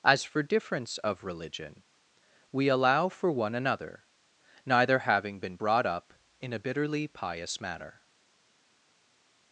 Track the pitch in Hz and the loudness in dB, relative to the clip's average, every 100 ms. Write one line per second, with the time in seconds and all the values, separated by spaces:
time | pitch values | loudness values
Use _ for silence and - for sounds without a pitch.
0 | 151 139 - 156 147 220 - 165 117 - | 6 4 2 -4 0 -2 0 -6 -6 -4
1 | 107 95 95 85 80 - 78 76 _ _ | -4 -4 -8 -8 -10 -10 -14 -16 _ _
2 | _ _ _ _ _ 131 135 131 127 139 | _ _ _ _ _ 0 2 4 4 4
3 | 185 - 185 135 107 120 131 113 80 - | 0 0 0 2 -2 0 -2 -2 -6 -14
4 | _ _ _ _ _ - - 123 123 131 | _ _ _ _ _ -16 2 4 6 4
5 | 127 101 101 98 95 90 107 113 110 87 | 4 2 2 -8 -10 -4 2 2 2 -4
6 | _ - _ _ 127 113 127 131 147 151 | _ -20 _ _ -10 -6 -4 -4 -4 -4
7 | 151 - 92 85 87 - 98 82 78 - | -6 -8 -8 -8 -8 -8 -8 -10 -12 -18
8 | _ _ _ _ _ _ _ _ _ _ | _ _ _ _ _ _ _ _ _ _
9 | _ _ _ _ _ | _ _ _ _ _